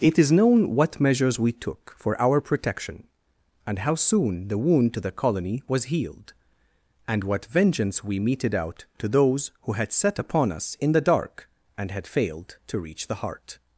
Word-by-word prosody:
It 160 +1 +5
is 160 -3 +6
known 220 +4 +6
what 155 +2 +2
measures 130 -3 +3
we 115 0 +2
took 120 - -11
for - - -3
our 130 +4 +4
protection, - - -4 0.6
and 105 -2 -3
how 150 +11 0
soon 155 - +1
the 100 - -3
wound 125 -3 +3
to - - -4
the 95 - -5
colony 100 +1 -2
was 130 0 -2
healed, 165 -6 -5 0.7
and 105 -3 -2
what 100 0 -3
vengeance 160 - +2
we 100 -1 -4
meted 120 0 -1
out 85 -3 -5
to 105 - -4
those 135 +2 +3
who 115 - -4
had 110 -1 -3
set 205 - +2
upon 140 - 0
us 80 - -6
in 145 +3 +1
the 160 - +5
dark, - - 0 0.3
and 100 -2 -6
had 100 0 -8
failed 90 - -4
to 110 - -3
reach 80 -4 -9
the - - -5
heart. - - -10
125 Hz, 185 wpm, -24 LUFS, 100-150 Hz, 0.7 s, is